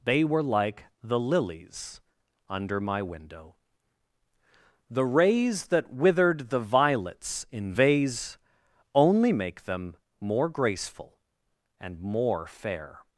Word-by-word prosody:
They 125 +6 +3
were 155 0 +1
like 105 -5 -1 0.2
the 120 +1 -1
lilies 120 - -4 0.5
under 100 +1 -4
my 100 0 -3
window; 80 -3 -13 1.3
the 130 +2 0
rays 200 - +3
that 170 -6 0
withered 175 -2 +3
the 130 - 0
violets 120 - +1
in 100 -3 -8
vase 135 +1 +2 0.6
only 205 +11 +6
make 90 - -5
them 90 -2 -7 0.2
more 105 +10 0
graceful 120 - -4 0.6
and 90 -2 -13
more 110 +5 -2
fair. - - -9
120 Hz, 110 wpm, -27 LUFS, 100-150 Hz, 1.3 s, only